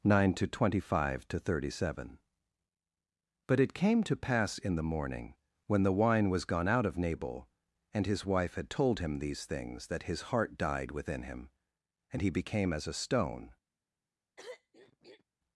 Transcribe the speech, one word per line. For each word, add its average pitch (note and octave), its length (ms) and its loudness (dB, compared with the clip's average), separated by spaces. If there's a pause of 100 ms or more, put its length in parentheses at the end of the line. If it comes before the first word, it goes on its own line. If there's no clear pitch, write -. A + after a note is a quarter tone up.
Nine G2 300 6
to F#2+ 140 0
twenty F#2+ 480 0
five C#2 320 0
to F2 100 -4
thirty C#2+ 440 -2
seven C2 360 -4 (1300)
But C3 120 4
it C3+ 160 4
came A3 300 4
to C#3+ 100 0
pass A#2 420 0
in F#2+ 180 0
the D#2+ 80 0
morning, C2+ 520 -4 (320)
when G2+ 160 4
the G2 80 4
wine G#2+ 400 4
was F#2 120 0
gone F2 240 0
out A2+ 200 2
of E2+ 100 -2
Nabal, C#2 500 -4 (460)
and G2 140 0
his G2 180 -2
wife F#2 300 0
had D#2+ 160 -8
told B2 280 2
him D#2 200 -2
these C#2+ 260 -6
things, B1 440 -8
that E2+ 160 -6
his E2+ 180 -4 (100)
heart A2+ 260 -2
died C#2 340 -2
within C#2+ 320 -6
him, B1+ 260 -12 (640)
and D#2 80 -4
he G2 80 2
became F#2 420 0
as D#2 160 -4
a D#2 60 -6
stone. B1 580 -2 (2000)